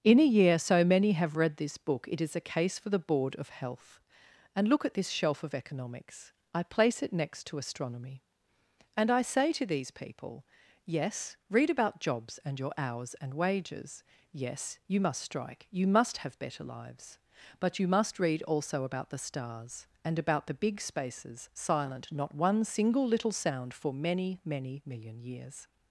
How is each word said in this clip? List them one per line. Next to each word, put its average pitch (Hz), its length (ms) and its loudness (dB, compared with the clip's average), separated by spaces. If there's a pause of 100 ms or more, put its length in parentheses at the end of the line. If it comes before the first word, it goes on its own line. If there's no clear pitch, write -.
In 233 160 10
a 311 60 10
year 196 320 8
so 175 260 4
many 190 280 6
have 160 260 0
read 160 200 2
this 147 200 -6
book - 340 -2
it 160 80 -2
is 156 160 -2
a 170 60 -2
case - 380 0
for - 100 -8
the 196 160 0
board 135 300 0
of - 140 -10
health. - 500 -10 (560)
And 202 120 2
look 285 160 4
at - 120 -2
this 196 140 -2
shelf - 340 0
of 156 100 -8
economics. 127 800 -10 (220)
I 170 80 0
place 226 400 4
it - 100 -6
next 160 340 -2
to 151 120 -6
astronomy. 131 640 -8 (760)
And 220 140 2
I 247 100 4
say 277 320 2
to 269 120 -2
these 147 260 -4
people, - 520 -12 (440)
'Yes, 165 500 -4 (140)
read 269 180 4
about 247 300 0
jobs 117 440 -4
and 135 160 -6
your 135 200 -4
hours 123 420 -4
and 135 140 -8
wages. 180 680 -4 (280)
Yes, 127 560 -8
you 196 120 2
must 175 220 0
strike, - 480 -8
you 185 160 0
must 208 320 4
have - 220 -10
better 135 240 -10
lives. 123 560 -14 (400)
But 180 180 0
you 190 100 0
must 196 320 2
read 160 240 2
also 147 400 0
about 131 280 -6
the 139 80 -8
stars 117 680 -10 (180)
and 160 140 0
about 156 300 0
the 147 80 -2
big 208 260 -2
spaces - 720 -8
silent 139 580 -2
not 143 220 -4
one 190 320 2
single 240 420 2
little 226 240 2
sound 131 400 -4
for 139 220 -4
many, 180 500 -2
many 139 400 -6
million 113 360 -12
years. 123 480 -12 (220)